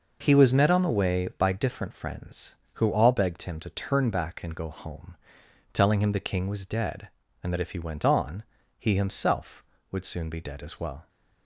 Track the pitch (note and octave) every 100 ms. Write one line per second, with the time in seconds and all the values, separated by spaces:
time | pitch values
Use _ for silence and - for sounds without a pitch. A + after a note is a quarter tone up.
0 | _ _ - C#3 C3 C3 D3+ F3+ F3+ G#2+
1 | F#2 F2+ F2+ - F#2+ F#2+ B2+ - G2 -
2 | D2+ D2+ F2+ - - - _ - A2 G#2
3 | A#2 A#2+ F#2 E2+ - D#2+ D#2+ - - C#3
4 | B2+ F#2+ E2 - E2+ D#2+ D#2+ - D#2+ C#2+
5 | - - _ - - _ _ - G2+ G#2
6 | G#2 G2+ - F#2 F#2 G2+ F#2+ A2+ F#2+ -
7 | - _ _ _ F2+ F2 E2+ F2 E2 D#2
8 | C3+ C#3 D2+ F#2+ - _ _ _ A2 G2
9 | G2 - F3+ - - - _ _ _ F#2+
10 | - F2+ D#2+ E2 C#2+ C#2+ D2+ - E2 C#2
11 | - _ _ _